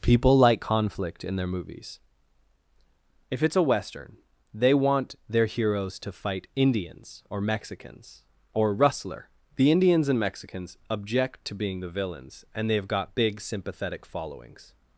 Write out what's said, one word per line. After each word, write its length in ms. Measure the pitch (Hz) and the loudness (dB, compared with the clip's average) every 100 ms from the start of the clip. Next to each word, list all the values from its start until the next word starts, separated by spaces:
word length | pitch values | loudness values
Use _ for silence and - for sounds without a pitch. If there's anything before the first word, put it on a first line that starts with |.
"People 360 | - 120 131 135 | 6 6 6 6
like 220 | 120 113 | 6 4
conflict 640 | - 110 107 - 87 - | 0 0 0 -2 -8 -6
in 120 | 87 | -6
their 120 | 95 90 | -4 -4
movies. 520 | 92 85 80 - - _ _ _ _ _ _ _ _ _ _ _ _ _ | -6 -8 -14 -16 -20 _ _ _ _ _ _ _ _ _ _ _ _ _
If 140 | 127 | -2
it's 120 | 151 | 0
a 60 | 190 | 2
Western 560 | 156 107 - 76 - - _ _ _ | 2 2 0 -14 -16 -20 _ _ _
they 200 | 107 123 | 0 4
want 420 | 143 135 135 127 - - | 4 4 0 -2 -12 -2
their 160 | 113 | 0
heroes 520 | 110 - 110 104 95 - | 0 0 0 0 -4 -8
to 120 | - | -12
fight 360 | - 104 98 - | -8 -6 -6 -8
Indians 680 | - 135 117 85 - - - _ | 0 2 2 -4 -16 -20 -20 _
or 100 | 104 | -4
Mexicans 840 | 104 110 - 101 - - - - _ _ _ | -2 -4 -6 -16 -16 -20 -20 -20 _ _ _
or 200 | 110 107 | 0 0
rustler. 560 | 101 139 - 95 71 - _ _ | 4 2 2 -10 -12 -16 _ _
The 160 | - 135 | 2 4
Indians 380 | 170 185 170 139 | 6 4 4 2
and 100 | 123 | 0
Mexicans 580 | 101 - - 92 90 - _ | 0 -6 -12 -12 -12 -16 _
object 560 | 107 101 120 127 - | -8 -2 -2 -2 -6
to 100 | - | -12
being 260 | 98 101 92 | -6 -4 -4
the 80 | 90 | -6
villains 560 | 90 95 80 65 - _ | -4 -6 -6 -14 -20 _
and 140 | - 110 | -6 0
they've 180 | 107 98 | -2 0
got 280 | 101 92 | -4 -4
big 260 | - 110 107 | -2 -2 -2
sympathetic 640 | - 104 98 - 92 85 | -10 -8 -8 -8 -8 -8
followings. 680 | - 87 80 69 60 - - _ _ | -10 -10 -10 -12 -18 -20 -20 _ _